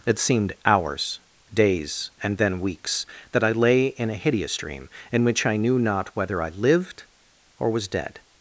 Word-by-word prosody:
It 115 -2 +1
seemed 105 -8 +2
hours, - - +2 0.3
days 95 -9 +1
and 100 -1 -2
then 100 -5 +1
weeks 95 -4 -2 0.3
that 125 - +2
I 110 0 +4
lay 120 +3 +5
in 120 -4 -4
a - - -6
hideous 95 - -1
dream 70 -3 -8 0.2
in 120 0 +2
which 120 -1 +2
I 105 - +2
knew 120 +4 +2
not 105 -5 -1
whether 95 -4 -2
I 80 - -5
lived 155 - +1 0.5
or 115 - 0
was 110 -3 -2
dead. - - -6
110 Hz, 180 wpm, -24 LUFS, 95-120 Hz, 0.5 s, lay